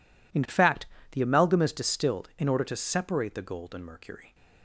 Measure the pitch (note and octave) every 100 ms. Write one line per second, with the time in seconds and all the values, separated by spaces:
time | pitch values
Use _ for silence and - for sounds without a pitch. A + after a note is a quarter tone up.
0 | _ - _ D#3+ C3 - F3 - - -
1 | - C3+ B2 C#3+ F3 F3 D#3 - C3 -
2 | C#3+ F#2+ - - C#3+ C3 C3+ A#2+ - F3+
3 | F#3 E3+ G#2+ - F#2+ F2+ F2 F2+ F2 E2
4 | - - - _ _ _